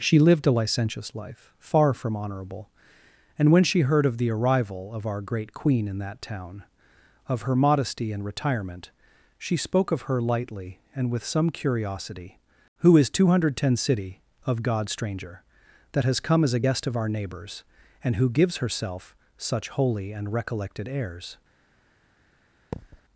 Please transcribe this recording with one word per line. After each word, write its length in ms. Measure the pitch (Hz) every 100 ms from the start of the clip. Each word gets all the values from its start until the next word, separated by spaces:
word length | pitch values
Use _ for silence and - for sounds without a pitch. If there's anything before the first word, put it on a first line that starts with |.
She 160 | - 156
lived 300 | 160 165 143
a 40 |
licentious 600 | 117 110 - 113 - -
life, 380 | 110 95 - _ _
far 340 | - 160 151
from 240 | 123 117 107
honorable, 540 | 104 95 95 98 104 _ _ _ _ _ _ -
and 140 | 151
when 120 | 170
she 180 | 175 185
heard 260 | 131 151 139
of 100 | 117
the 140 | 120
arrival 600 | 110 123 131 104 92 98
of 100 | 113
our 160 | 107 101
great 320 | 101 113 107
Queen 340 | - 151 127 104
in 120 | 98
that 240 | 98 104
town, 400 | - 104 90 101 - _ _ _ _ _ -
of 140 | 123
her 120 | 110
modesty 560 | 127 143 147 123 - 113
and 140 | 101
retirement, 640 | 101 - 143 120 95 87 - _ _ _ _ _
she 180 | -
spoke 360 | 170 - 185 190
of 120 | 147
Her 160 | - 127
lightly 600 | 117 120 120 104 92 - _
and 160 | 135 123
with 120 | 120
some 280 | - 160 165
curiosity: 880 | - 147 117 101 98 - 87 87 _ _ _ _ _
"Who 180 | 170 165
is 140 | 135
two 160 | - 185
hundred 280 | 180 160
ten 220 | 127 143 120
CITY 420 | - 113 95 - _ _ -
OF 160 | 117
GOD 260 | 117 110 107
Stranger, 540 | - 107 95 87 85 _ _ _ _ _
that 140 | 147
has 140 | 127 123
come 240 | - 165
as 120 | 147
a 120 | 120
guest 240 | 131 127 143
of 80 |
our 140 | 117 110
neighbors, 560 | 107 98 87 92 - _ _ _ _
and 120 | - 101
who 120 | 127
gives 280 | 120 180 -
Herself 580 | 117 - 104 90 - _ _ _
such 320 | - 117 -
holy 420 | - 131 107 98
and 180 | 104 104
recollected 580 | 113 - 113 98 - 107
airs?" 500 | 139 104 85 - - _ _ _ _ _ _ _ _ _ _ _ _ _ - - - _